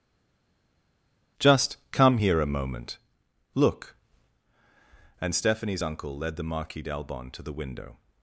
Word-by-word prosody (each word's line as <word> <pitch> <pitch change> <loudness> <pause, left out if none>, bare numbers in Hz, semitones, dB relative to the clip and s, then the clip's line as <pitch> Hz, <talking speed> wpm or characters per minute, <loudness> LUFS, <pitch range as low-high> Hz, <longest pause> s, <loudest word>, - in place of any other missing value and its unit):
Just 140 -2 +6
come 130 -2 +7
here 100 -7 +3
a 75 - +1
moment; 65 -4 -5 0.6
look!" - - +1 1.2
and - - -2
Stephanie's 110 -3 0
uncle 75 -2 -6
led 80 +2 -5
the 85 - -6
Marquis 80 -1 -6
d'Albon 70 -4 -8
to - - -12
the 75 - -9
window. 65 -4 -10
80 Hz, 115 wpm, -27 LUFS, 70-95 Hz, 1.2 s, come